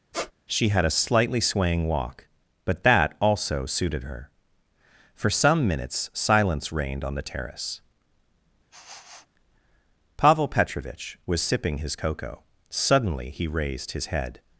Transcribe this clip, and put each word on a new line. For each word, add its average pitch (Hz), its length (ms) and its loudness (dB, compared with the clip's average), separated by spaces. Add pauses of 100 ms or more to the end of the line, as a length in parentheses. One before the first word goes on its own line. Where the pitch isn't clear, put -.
(500)
She 113 180 0
had 95 160 2
a 80 60 4
slightly 117 500 2
swaying 85 440 2
walk, 69 400 -4 (400)
but 87 180 -2
that 101 380 4
also 82 460 0
suited 76 360 -4
her. 67 280 -12 (840)
For - 140 0
some 147 380 4
minutes 67 480 -2
silence 98 580 2
reigned 69 320 -4
on 69 80 -4
the 71 160 -6
terrace. - 520 -10 (2250)
Pavel 151 320 4
Petrovich - 760 -2
was 87 160 0
sipping - 360 -2
his 76 180 -6
cocoa; - 480 -6 (260)
suddenly 82 640 0
he 80 180 -4
raised 73 440 -4
his - 160 -6
head. 65 340 -4 (180)